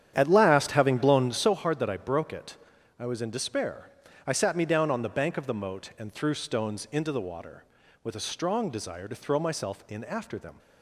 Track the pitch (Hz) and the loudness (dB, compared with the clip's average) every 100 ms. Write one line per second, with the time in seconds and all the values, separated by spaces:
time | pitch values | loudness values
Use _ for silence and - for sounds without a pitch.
0 | _ - 143 202 208 143 - 147 135 127 | _ 0 6 8 8 6 6 4 4 4
1 | 135 139 123 117 220 190 170 147 110 95 | 6 6 4 2 2 2 -2 -2 -2 -4
2 | 113 143 151 90 - - - _ _ _ | -2 -2 -2 -10 -14 -20 -20 _ _ _
3 | 123 120 113 120 - 277 175 - - _ | -8 -6 -6 -6 -6 -4 -6 -8 -18 _
4 | - - - 131 202 170 165 160 156 123 | -20 -12 -4 0 2 2 2 2 2 0
5 | 113 139 151 175 135 110 98 98 - - | -2 -2 -2 -2 -6 -6 -6 -8 -14 -14
6 | 107 - 151 143 - 117 110 107 - 147 | -14 -4 -2 -2 -4 -2 -2 -6 -6 -4
7 | 156 135 92 85 82 - _ _ _ _ | -2 -4 -6 -10 -14 -20 _ _ _ _
8 | 117 110 - - 170 220 208 113 95 87 | -10 -8 -10 -4 -2 -2 -4 -6 -10 -12
9 | 101 120 - 147 165 156 101 98 - 104 | -12 -12 -2 0 0 -4 -6 -8 -12 -12
10 | 117 214 208 110 82 - _ _ | -8 -10 -8 -12 -12 -20 _ _